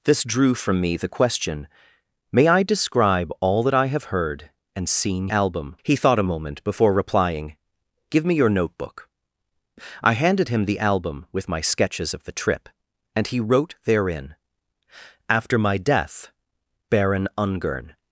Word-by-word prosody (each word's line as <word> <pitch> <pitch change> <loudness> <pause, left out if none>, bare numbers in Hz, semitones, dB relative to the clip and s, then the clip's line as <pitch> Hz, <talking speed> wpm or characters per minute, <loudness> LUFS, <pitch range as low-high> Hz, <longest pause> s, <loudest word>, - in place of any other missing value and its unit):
This 150 0 +6
drew 125 +2 +2
from 95 -5 -1
me 85 -1 -1
the - - -6
question: 85 - 0 0.6
"May 125 +6 +6
I 175 +3 +6
describe 110 - +2
all 95 +4 +2
that 135 +3 +1
I 130 0 +4
have 135 +1 -3
heard 75 -5 -4 0.3
and 90 -3 -4
seen 95 -2 +1
album?" 90 -7 -2
He 145 - +2
thought 130 -3 +3
a 90 -4 0
moment 75 -3 -9
before 105 +1 +3
replying: 85 -6 -1 0.5
"Give 155 +2 +1
me 175 -1 +2
your 135 -7 +4
notebook." 90 -5 -4 1.0
I 115 - +6
handed 175 - +2
him 110 -4 0
the 105 -1 -2
album 90 -7 -2
with 95 +1 -6
my 80 -3 -4
sketches - - 0
of - - -13
the - - -13
trip - - -2 0.5
and 110 -1 0
he 125 - -3
wrote 130 +8 +1
therein: 85 -9 -1 0.9
"After 115 +2 +2
my 100 -2 +1
death, 90 - -1 0.6
Baron 95 0 +1
Ungern." 90 -11 -4
100 Hz, 155 wpm, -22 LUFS, 90-125 Hz, 1.0 s, This